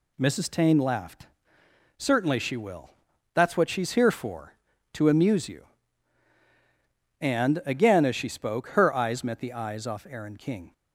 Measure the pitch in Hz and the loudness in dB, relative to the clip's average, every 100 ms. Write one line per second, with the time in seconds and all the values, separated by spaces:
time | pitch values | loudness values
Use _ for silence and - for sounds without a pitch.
0 | _ - 135 170 170 - 160 156 131 117 | _ -2 -2 0 -6 0 4 4 2 -4
1 | 90 - - _ _ _ _ _ _ _ | -8 -20 -20 _ _ _ _ _ _ _
2 | - 269 175 127 - 123 101 87 - _ | 0 2 2 -2 -2 -8 -10 -14 -18 _
3 | _ _ _ - 170 - 160 - 175 233 | _ _ _ 0 2 2 0 0 -2 2
4 | 240 - 113 82 69 _ _ _ _ - | 2 2 -10 -12 -18 _ _ _ _ 2
5 | 151 151 185 208 - 82 _ _ _ _ | 4 6 4 2 -2 -16 _ _ _ _
6 | _ _ _ _ _ _ _ _ _ _ | _ _ _ _ _ _ _ _ _ _
7 | _ _ 143 117 127 160 - 135 226 190 | _ _ -4 0 0 0 -4 2 4 6
8 | 139 117 113 - 117 110 - - 180 131 | 4 -2 -8 -8 -6 -6 -2 2 2 2
9 | 113 120 123 113 123 120 107 107 113 104 | -4 -4 -6 -8 -10 -8 -8 -8 -8 -10
10 | 185 127 104 101 - 107 87 _ _ | -12 -14 -12 -12 -10 -10 -14 _ _